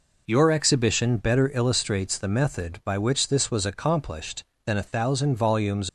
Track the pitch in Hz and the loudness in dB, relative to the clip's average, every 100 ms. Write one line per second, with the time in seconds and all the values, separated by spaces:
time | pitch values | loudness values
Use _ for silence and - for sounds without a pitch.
0 | _ _ - 117 160 156 - 135 113 - | _ _ 0 4 4 4 2 2 2 2
1 | 120 117 113 127 135 127 123 117 - 98 | 0 2 2 2 2 2 0 0 0 -2
2 | 95 - 98 107 143 - 85 87 - 98 | -2 -4 -2 0 0 -2 -8 -8 -4 -2
3 | 110 135 - 139 - 113 98 - 147 165 | 0 0 0 0 0 -2 -2 -2 -2 -2
4 | - 80 - - - _ - 104 95 117 | -4 -10 -10 -14 -16 _ -4 -4 -2 -2
5 | 120 139 147 117 110 110 104 101 95 | 0 0 0 2 2 2 0 -2 -2